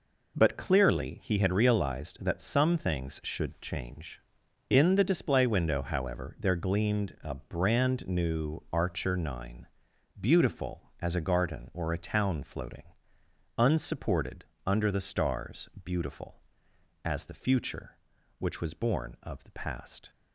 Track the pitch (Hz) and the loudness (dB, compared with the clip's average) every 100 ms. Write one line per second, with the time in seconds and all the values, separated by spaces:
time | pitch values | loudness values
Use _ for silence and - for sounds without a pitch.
0 | _ _ _ - 190 - - 302 302 85 | _ _ _ 2 2 2 2 4 6 4
1 | - - - 101 98 92 123 113 71 65 | -2 -8 -2 2 2 4 4 4 2 -2
2 | 71 - 92 - - 143 156 170 90 71 | -8 -4 -4 -2 0 2 2 2 0 -2
3 | 67 - - - 73 - - 78 60 67 | -4 -8 -8 -4 -4 -6 -8 -6 -6 -12
4 | 82 - _ _ _ _ _ 127 165 190 | -14 -16 _ _ _ _ _ 4 6 4
5 | 190 180 - 135 127 104 82 71 67 67 | 2 0 2 2 4 2 2 0 0 -4
6 | 65 60 65 - 95 90 92 101 107 104 | -4 -6 -10 -2 0 0 2 0 2 0
7 | 101 - 76 69 - 85 95 120 127 127 | -2 -6 -8 -8 -6 0 2 4 2 0
8 | - 90 85 80 78 76 - 85 87 - | -2 0 2 0 -2 -6 -4 0 0 0
9 | 95 92 78 62 58 60 - _ _ _ | -2 0 -2 -4 -10 -14 -18 _ _ _
10 | _ - 101 170 127 - 60 53 _ - | _ -6 2 4 4 -2 -8 -8 _ -4
11 | 87 85 82 90 87 65 60 87 82 85 | -2 0 2 2 2 -4 -10 -6 -2 -2
12 | - 107 101 80 71 - 60 - - _ | -2 0 0 -2 -4 -8 -8 -10 -18 _
13 | _ _ _ _ _ - 123 156 - 147 | _ _ _ _ _ 2 4 4 0 -2
14 | - 87 65 - - _ - 104 107 98 | 0 0 0 -8 -20 _ 0 2 2 0
15 | - - 76 60 57 - - - 90 90 | 0 0 0 -2 -6 -12 -14 -12 -4 -2
16 | 76 - - - _ _ _ _ _ _ | -2 -8 -14 -16 _ _ _ _ _ _
17 | 85 73 - 78 - 131 - - - _ | -4 -4 -4 -6 0 2 0 -8 -12 _
18 | _ _ _ _ 92 - 82 - 117 80 | _ _ _ _ -4 -2 -6 -2 -2 -2
19 | 57 - - 69 - - - 60 - - | -4 -10 -10 -10 -10 -8 -6 -8 -10 -12
20 | - _ _ | -14 _ _